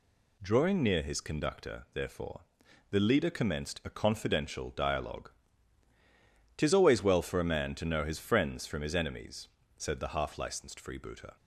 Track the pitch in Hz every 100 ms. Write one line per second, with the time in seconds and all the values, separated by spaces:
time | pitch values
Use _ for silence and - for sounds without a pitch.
0 | _ _ _ _ 95 117 175 196 117 87
1 | 71 73 - 76 73 - - 57 - -
2 | 67 - - - _ _ _ - _ 98
3 | 104 143 170 - 113 73 71 - - -
4 | 107 110 - 82 71 - 64 67 69 67
5 | 58 55 - _ _ _ _ _ _ _
6 | _ _ _ _ _ - 151 190 180 113
7 | 98 90 - 90 85 78 69 71 85 80
8 | 78 80 - 113 76 64 - 78 76 87
9 | 76 60 52 - - _ _ _ - 71
10 | 73 78 73 - 60 - - - - 65
11 | 55 55 - -